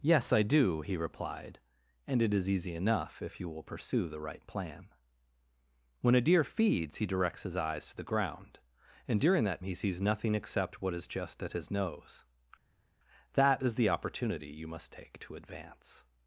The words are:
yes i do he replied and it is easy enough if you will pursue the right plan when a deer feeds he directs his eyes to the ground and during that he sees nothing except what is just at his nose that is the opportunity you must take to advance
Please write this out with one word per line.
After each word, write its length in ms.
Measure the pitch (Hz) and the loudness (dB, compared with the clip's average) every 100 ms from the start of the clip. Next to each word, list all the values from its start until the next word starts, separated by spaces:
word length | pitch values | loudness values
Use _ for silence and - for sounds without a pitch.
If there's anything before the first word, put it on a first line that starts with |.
yes 300 | 147 165 - | 4 4 4
i 80 | 113 | 2
do 400 | 104 151 107 80 | 4 4 4 2
he 160 | 76 90 | -2 -2
replied 640 | 82 - 80 78 80 - _ _ _ _ - | -4 -4 -8 -6 -10 -16 _ _ _ _ -2
and 160 | 127 | 2
it 100 | 113 | 4
is 160 | 98 92 | 2 2
easy 240 | 95 87 | 0 0
enough 480 | 82 101 104 80 - | -2 2 2 0 -8
if 180 | 87 - | -10 -6
you 80 | 87 | -8
will 140 | 78 | -8
pursue 480 | - 85 - 123 85 | -10 -10 -2 0 0
the 100 | 78 | -4
right 260 | 78 - - | -6 -8 -8
plan 420 | 98 87 78 95 _ _ _ _ _ _ _ _ _ _ _ | -6 -6 -10 -18 _ _ _ _ _ _ _ _ _ _ _
when 160 | 123 | 6
a 60 | 123 | 6
deer 220 | 123 175 | 6 4
feeds 520 | 139 - 220 107 78 | 4 2 2 2 0
he 100 | - | -2
directs 380 | 101 92 90 - | 0 2 0 0
his 120 | 95 | -4
eyes 320 | 87 78 78 - | -2 -2 -4 -8
to 60 | |
the 80 | - | -12
ground 580 | - 110 90 80 - - _ _ - - - | -2 -2 -2 -6 -16 -20 _ _ -20 -18 -2
and 140 | 107 | 2
during 220 | 143 185 | 4 4
that 180 | 107 85 | 2 0
he 100 | 95 | -4
sees 280 | 87 101 87 | -2 -2 2
nothing 340 | 101 107 110 107 | 0 2 0 -2
except 460 | - 101 92 - | 0 -2 -2 -2
what 120 | 95 | -4
is 140 | 87 - | -4 -4
just 340 | 92 87 - | -6 -6 -6
at 120 | 90 | -6
his 180 | 87 78 | -6 -2
nose 540 | 101 92 78 - - _ _ _ - _ _ _ _ _ - _ | -2 -2 -4 -16 -20 _ _ _ -20 _ _ _ _ _ -20 _
that 280 | - 139 135 | 2 4 4
is 140 | 131 113 | 0 4
the 140 | 107 | 2
opportunity 580 | 85 98 - 117 82 73 | 2 -2 -2 -2 -2 -6
you 200 | 76 80 | -8 -8
must 260 | 80 - | -8 -10
take 260 | - - - | -16 -16 -16
to 160 | - 78 | -12 -12
advance 680 | - 85 80 - - - _ _ | -12 -14 -14 -16 -18 -18 _ _